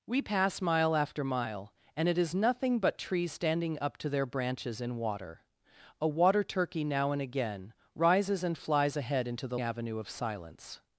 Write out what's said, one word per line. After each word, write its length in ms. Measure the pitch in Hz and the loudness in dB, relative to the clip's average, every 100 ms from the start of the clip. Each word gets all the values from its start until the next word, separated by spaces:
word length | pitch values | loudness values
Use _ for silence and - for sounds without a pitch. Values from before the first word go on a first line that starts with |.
| - | 0
We 160 | 254 | -2
pass 400 | - 202 190 - | 0 2 2 2
mile 320 | 180 160 160 | 2 4 4
after 280 | 156 147 - | 4 0 -2
mile, 520 | 135 131 120 104 104 _ _ | 0 0 -2 -6 -10 _ _
and 140 | - 165 | -2 2
it 80 | 170 | 2
is 160 | 165 | 2
nothing 460 | 180 220 247 254 240 | 2 2 2 0 2
but 180 | 185 - | 0 -2
trees 340 | - 180 175 | -2 -2 -2
standing 460 | - 165 165 170 156 | -2 0 0 0 -2
up 180 | 143 - | -4 -4
to 120 | 151 | -2
their 160 | 139 | 0
branches 560 | 131 135 127 123 123 110 | 0 0 -2 -2 -4 -4
in 160 | 120 120 | -4 -2
water. 440 | 113 101 87 82 _ _ _ - - _ | -2 -4 -8 -14 _ _ _ -20 -20 _
A 60 | 156 | -2
water 360 | 151 180 202 | 4 4 4
turkey 400 | 202 - 175 165 | 0 -2 -2 0
now 280 | 151 139 143 | 0 2 0
and 100 | 143 | 0
again 520 | 135 131 117 101 95 - _ | -2 -2 -2 -4 -10 -18 _
rises 500 | - 170 185 196 190 | 0 4 4 2 0
and 140 | 175 165 | 0 -2
flies 400 | - 147 147 143 | 0 2 2 0
ahead 300 | 120 139 123 | 0 0 0
into 200 | 120 123 | -4 -4
the 120 | 123 | -2
avenue 380 | 117 117 117 110 | -2 -2 -4 -4
of 120 | 107 | -6
silence. 680 | - 117 104 82 82 - - _ | -4 -4 -4 -10 -16 -18 -18 _